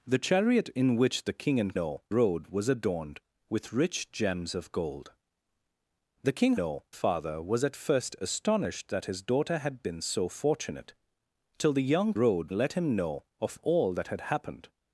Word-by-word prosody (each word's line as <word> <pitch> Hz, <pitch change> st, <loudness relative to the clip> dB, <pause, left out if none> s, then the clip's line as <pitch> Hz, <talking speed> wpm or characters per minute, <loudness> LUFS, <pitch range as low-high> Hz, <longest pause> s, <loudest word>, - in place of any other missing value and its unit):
The 130 Hz, +1 st, +3 dB
chariot 195 Hz, -, +4 dB
in 130 Hz, -1 st, +3 dB
which 125 Hz, +2 st, +3 dB
the -, -, -2 dB
king 140 Hz, -4 st, +1 dB
and 100 Hz, -4 st, -1 dB
know 85 Hz, -5 st, -3 dB
rode 90 Hz, -9 st, +2 dB
was 100 Hz, +5 st, -2 dB
adorned 85 Hz, -, -1 dB, 0.3 s
with 110 Hz, 0 st, -4 dB
rich 165 Hz, +8 st, 0 dB
gems 90 Hz, -5 st, -2 dB
of -, -, -7 dB
gold. 70 Hz, -, -5 dB, 1.1 s
The 135 Hz, -, +3 dB
king, 250 Hz, -, +4 dB
know 75 Hz, -, -3 dB
father, 80 Hz, 0 st, -1 dB
was 115 Hz, -, 0 dB
at 140 Hz, -1 st, +1 dB
first 130 Hz, -, 0 dB
astonished 215 Hz, -4 st, -1 dB
that -, -, -3 dB
his 95 Hz, -1 st, -5 dB
daughter 145 Hz, -, +1 dB
had 140 Hz, -4 st, -5 dB
been 85 Hz, -1 st, -6 dB
so 90 Hz, -, 0 dB
fortunate, 150 Hz, -, -2 dB, 0.6 s
till 155 Hz, -, +3 dB
the 135 Hz, -1 st, +2 dB
young 175 Hz, +11 st, +3 dB
rode 90 Hz, -8 st, +2 dB
let 100 Hz, +9 st, +1 dB
him 170 Hz, -10 st, +1 dB
know 85 Hz, -6 st, -2 dB, 0.2 s
of -, -, -4 dB
all -, -, +3 dB
that -, -, -4 dB
had -, -, -6 dB
happened. -, -, -5 dB
125 Hz, 175 wpm, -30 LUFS, 90-150 Hz, 1.1 s, chariot